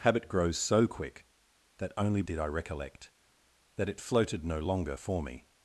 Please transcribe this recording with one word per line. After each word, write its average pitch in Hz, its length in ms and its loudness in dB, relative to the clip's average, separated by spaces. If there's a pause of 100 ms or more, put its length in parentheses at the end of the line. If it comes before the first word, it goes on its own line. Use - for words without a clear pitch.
Habit 117 260 4
grows 85 300 2
so 110 300 4
quick, - 400 -8 (500)
that 95 180 -6
only 104 320 0
did 82 120 -4
I 78 60 -2
recollect 76 680 -6 (680)
that 98 120 0
it - 100 -6
floated 107 460 0
no 80 140 -2
longer 82 360 0
for 87 300 -4
me. 64 240 -10 (180)